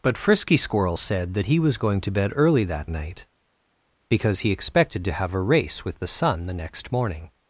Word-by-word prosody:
But 130 - 0
Frisky 205 -5 +4
Squirrel 95 -9 +1
said 90 -1 +1
that 100 -1 -3
he 155 +4 +3
was 150 -6 +2
going 105 -2 -1
to 100 - -4
bed 100 +1 -1
early 145 -5 +3
that 75 -4 -7
night, 80 +2 -9 0.8
because 105 -3 +1
he 110 - +1
expected 100 - +1
to 100 - -2
have 95 -1 -5
a 95 - -1
race 95 - +1
with - - -8
the - - -7
sun 85 +2 +2
the 90 - -7
next 80 +6 -7
morning. 90 -10 -4
100 Hz, 210 wpm, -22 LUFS, 90-125 Hz, 0.8 s, Frisky